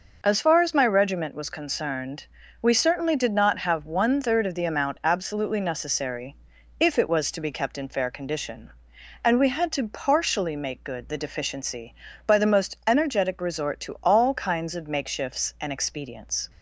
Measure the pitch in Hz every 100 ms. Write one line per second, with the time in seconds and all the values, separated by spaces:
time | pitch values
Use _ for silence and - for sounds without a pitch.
0 | _ - 202 208 311 330 349 302 247 196
1 | 202 185 151 - 147 - 147 - 151 131
2 | 131 147 - - - - 233 233 320 349
3 | 330 294 247 202 208 180 180 160 151 165
4 | 226 285 254 226 196 170 170 151 139 143
5 | 156 180 - 208 214 214 185 160 143 -
6 | 135 120 127 - - - - - 330 240
7 | 196 165 151 - 151 139 139 - 135 143
8 | 127 - 135 151 - 117 117 - - -
9 | - - 233 240 269 269 339 - 214 -
10 | - 302 330 - 175 147 143 131 - 127
11 | 117 151 143 - 139 139 131 120 117 -
12 | - - - 214 208 202 185 - - 254
13 | 311 220 185 185 180 160 147 - - -
14 | 175 214 247 277 196 170 165 170 151 147
15 | 139 - 131 - - - 147 135 - 151
16 | 131 117 107 - - -